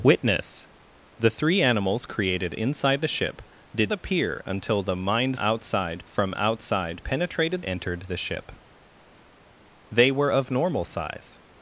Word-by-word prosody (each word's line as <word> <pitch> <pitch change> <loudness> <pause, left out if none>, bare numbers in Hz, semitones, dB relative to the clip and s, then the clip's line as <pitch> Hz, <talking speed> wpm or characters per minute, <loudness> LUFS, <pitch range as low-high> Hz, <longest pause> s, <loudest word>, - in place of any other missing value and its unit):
Witness: - - +3 0.5
The 115 0 +5
three 155 - +2
animals 115 -3 +2
created 90 -4 -1
inside 135 +3 +1
the 155 - +1
ship - - -2 0.3
did 110 - +2
appear 190 -3 -1
until 100 +2 -1
the 95 -1 -1
mind 115 +8 +1
outside 95 -6 -1
from 95 +2 -2
outside 95 -6 -1
penetrated 170 +4 -1
entered 90 -1 -4
the 90 -2 -6
ship. - - -5 1.4
They 120 +4 +7
were 140 +1 +2
of 135 -1 +1
normal 135 - 0
size. - - -7
110 Hz, 130 wpm, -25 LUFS, 95-135 Hz, 1.4 s, They